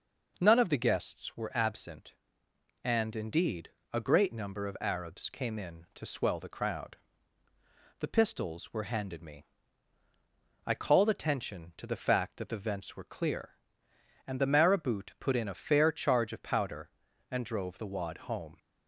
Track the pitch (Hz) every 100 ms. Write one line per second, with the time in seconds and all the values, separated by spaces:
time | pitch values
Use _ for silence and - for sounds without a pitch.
0 | _ _ _ - 185 233 202 139 117 95
1 | - - - - 113 127 113 107 - 80
2 | - _ _ _ _ _ _ _ 127 117
3 | 110 110 110 156 180 90 - _ _ 120
4 | 110 160 208 113 101 98 101 98 107 90
5 | 87 - - - 120 110 90 82 82 -
6 | 113 - 113 87 87 - 107 82 71 -
7 | _ _ _ _ _ _ _ _ - _
8 | 156 - 226 - 95 82 - 110 98 113
9 | 101 90 80 73 - _ _ _ _ _
10 | _ _ _ _ _ _ - 113 - 156
11 | 208 - 151 139 - 90 87 - 110 113
12 | - 104 92 - 110 107 107 101 - -
13 | - - 160 87 - _ _ _ _ _
14 | _ _ - 131 135 147 170 196 135 101
15 | - - - 123 107 92 - 147 156 -
16 | - 123 117 110 - 120 98 78 76 _
17 | _ _ _ 127 120 110 92 - 104 95
18 | 85 82 - 107 80 82 _ _